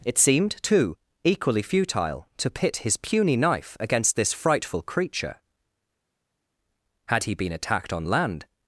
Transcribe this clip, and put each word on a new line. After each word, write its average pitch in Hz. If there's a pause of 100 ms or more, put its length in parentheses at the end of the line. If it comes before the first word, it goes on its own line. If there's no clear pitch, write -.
It 120
seemed, 160
too, 127 (280)
equally 135
futile 90 (100)
to -
pit -
his -
puny 202
knife 123
against 117
this 110
frightful 139
creature. - (1700)
Had 113
he 107
been 90
attacked 92
on 82
land 104 (220)